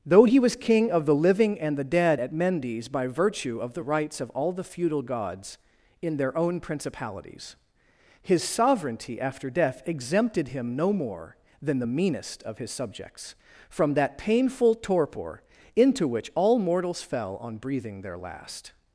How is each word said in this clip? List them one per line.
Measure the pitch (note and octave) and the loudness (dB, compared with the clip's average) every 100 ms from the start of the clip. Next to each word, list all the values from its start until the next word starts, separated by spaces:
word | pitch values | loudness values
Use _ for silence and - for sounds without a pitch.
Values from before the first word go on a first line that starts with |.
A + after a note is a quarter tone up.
Though | C#3 F3+ | 8 8
he | A#3 C4 | 10 8
was | B3 | 4
king | - - A3 A3+ | 0 2 2 4
of | E3+ | 2
the | D3+ | 2
living | D3 E3+ G3 A3 G#3 | 4 4 4 2 0
and | D3+ C#3+ | -2 -2
the | |
dead | C3+ E3+ E3+ D3+ | 0 2 4 2
at | B2+ | 0
Mendes | D#3 F3+ F3+ B2+ A2+ A#2+ | 0 0 0 -4 -6 -6
by | C3+ B2+ | -4 -4
virtue | B2+ G3+ G3+ C3 A#2 | 0 0 0 -6 -4
of | B2 | -6
the | E3+ | -6
rights | C3+ D3+ D3+ - | -2 -2 -2 -6
of | B2 | -8
all | B2+ D#3+ | -4 -4
the | F3+ | -4
feudal | F3+ - F3 D3+ | -10 -2 -2 0
gods | B2 A#2+ G2 F#2+ G2 - _ _ _ _ | -2 -4 -4 -6 -14 -18 _ _ _ _
in | E3+ D3 | -6 -2
their | C3+ D#3+ | -2 0
own | F3 F3 | -2 -2
principalities, | - D3+ C#3 - A#2 G2 - - - - _ _ _ _ _ _ | -6 -6 -6 -8 -8 -8 -14 -18 -18 -20 _ _ _ _ _ _
his | - F3 | 0 2
sovereignty | - - A#3+ B3+ D3 A2+ - A2+ | 2 2 4 4 0 -6 -8 -4
after | C3 - C3+ | -6 -4 -6
death | B2+ D3 - - | 0 0 0 -6
exempted | D#3+ A#2+ F#3+ A#3 F#3+ C3+ | -6 0 2 2 0 -4
him | C#3 A#2+ B2+ | -6 -4 0
no | F3+ | 0
more | G#3 B2 F2 D#2+ - _ _ | 0 -4 -8 -12 -18 _ _
than | C#3+ C3+ | -2 -2
the | |
meanest | A#2+ C3+ F#3+ A#2 - - | 0 0 0 -2 -8 -12
of | - G#2+ | -12 -10
his | A#2 | -10
subjects | - A#2+ - F#2 - - - _ - - | -8 -8 -10 -16 -14 -18 -18 _ -20 -14
from | - D3+ | 0 2
that | C#3+ C3+ - | 2 0 -2
painful | - A#3 C4 C4 A#3+ | 0 2 2 4 4
torpor | A3+ - F3+ D3 A2 E2 - _ _ - - | 4 0 2 2 -4 -10 -12 _ _ -2 4
into | C4+ C4 D#3 | 4 4 0
which | A2+ - | 0 -2
all | E3+ G3 B3 | 0 4 4
mortals | F3+ F3 F3 E3+ | 2 0 -2 -6
fell | - B2+ G2 G2 | -6 -4 -4 -8
on | A#2 A2 | -10 -10
breathing | B2+ C#3 A2 G2 | -4 -4 -6 -10
their | F#2+ F2 | -10 -10
last. | F2+ - - - - _ _ | -12 -14 -14 -16 -16 _ _